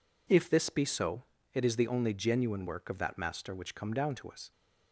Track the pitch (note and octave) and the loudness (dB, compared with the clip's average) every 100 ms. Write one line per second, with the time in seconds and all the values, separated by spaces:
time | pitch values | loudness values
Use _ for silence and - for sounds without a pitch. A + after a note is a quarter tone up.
0 | _ _ _ F3+ - D#3+ - - C#3+ - | _ _ _ 4 6 2 2 -2 -2 -2
1 | E2+ A2 _ _ _ C3+ B2 A2+ A#2 B2 | -4 -4 _ _ _ 0 2 2 2 2
2 | A#2 G2+ A2 A#2+ A#2+ G2 F#2 E2+ - F#2+ | 0 0 2 2 0 -2 -4 -8 -8 -4
3 | F2 - E2+ - - F#2 F2 - G#2 A2+ | -4 -2 -6 -6 -10 -8 -10 -8 -6 -2
4 | D3 B2+ - - - _ _ _ _ | -4 -6 -12 -16 -20 _ _ _ _